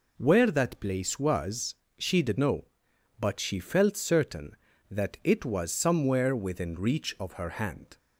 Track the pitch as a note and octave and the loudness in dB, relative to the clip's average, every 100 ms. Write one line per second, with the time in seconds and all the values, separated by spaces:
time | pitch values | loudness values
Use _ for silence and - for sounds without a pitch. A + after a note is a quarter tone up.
0 | _ _ A#2+ G#3 B3 C#3+ B2 - G2+ F#2+ | _ _ 4 6 6 2 0 -2 -4 -4
1 | F#2+ - C#3+ G#2+ E2 A#2 - - _ _ | -4 -2 0 0 -2 -6 -8 -10 _ _
2 | - F#3 B2 G2+ C#3 D#2+ - _ _ _ | 0 2 2 0 0 0 -6 _ _ _
3 | _ - G#2+ - - F#2+ - F3+ G3+ G3+ | _ -4 -4 -2 -6 -6 0 2 2 0
4 | - E3 C#3 D2+ D2 - _ _ _ G2 | 0 2 2 -6 -12 -16 _ _ _ -4
5 | G2 - - A3 C3+ G2 E2+ - E3 E3+ | -4 -2 0 0 0 -2 -2 0 2 2
6 | C3+ C3 C3 C3 F#2+ F2+ E2+ E2 G2+ D3+ | 2 2 2 0 -4 -4 -6 0 0 0
7 | - - F#2+ - F2 - G#2+ - - - | -4 -8 -10 -6 -8 -4 -6 -6 -18 -20
8 | _ | _